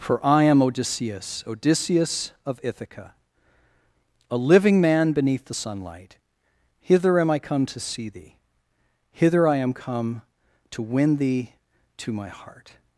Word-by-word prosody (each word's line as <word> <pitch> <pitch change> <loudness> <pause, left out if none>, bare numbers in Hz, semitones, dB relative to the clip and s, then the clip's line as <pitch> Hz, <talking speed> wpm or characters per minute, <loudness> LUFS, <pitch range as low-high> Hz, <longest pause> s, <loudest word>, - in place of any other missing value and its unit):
For 120 - -1
I 150 +2 +5
am 145 -3 +6
Odysseus, 120 -5 -4
Odysseus 155 - -1
of - - -7
Ithaca, - - -11 1.2
a 120 - -2
living 190 +9 +6
man 160 -1 +3
beneath 135 -3 -1
the - - -13
sunlight. 95 -6 -10 0.7
Hither 185 0 +3
am 165 -2 +1
I 155 -1 +1
come 140 0 -2
to 125 -1 -11
see 115 -2 -7
thee, 90 -3 -22 0.7
hither 170 0 +3
I 150 -2 +3
am 125 -1 -2
come 120 -3 -7 0.5
to - - -9
win 140 +6 +1
thee 130 -4 -2 0.5
to 120 - -8
my 100 -2 -9
heart. 95 - -21
135 Hz, 140 wpm, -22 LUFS, 120-160 Hz, 1.2 s, am